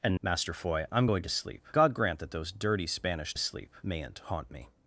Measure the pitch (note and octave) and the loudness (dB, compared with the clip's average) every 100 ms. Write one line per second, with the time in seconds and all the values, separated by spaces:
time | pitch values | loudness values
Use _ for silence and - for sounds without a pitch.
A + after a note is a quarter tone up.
0 | A2+ F#2 F#2+ F2 - E2 F2+ D#2+ D#2 A#2 | 2 2 2 0 -2 -4 0 0 2 2
1 | B2 G2 E2 - - - - D3+ D#3 A2+ | 4 4 0 -4 -6 -12 0 4 4 6
2 | G2+ E2 E2 E2 D#2+ G2+ G#2+ G#2 E2 - | 0 0 -4 -4 -4 -2 2 2 0 -2
3 | F2+ E2+ D2+ - - - - - G2 E2 | -2 -2 -4 -4 -4 -6 -12 -8 -4 -4
4 | C#2 - - E2+ B1 C2+ - _ | -4 -12 -6 -6 -6 -14 -16 _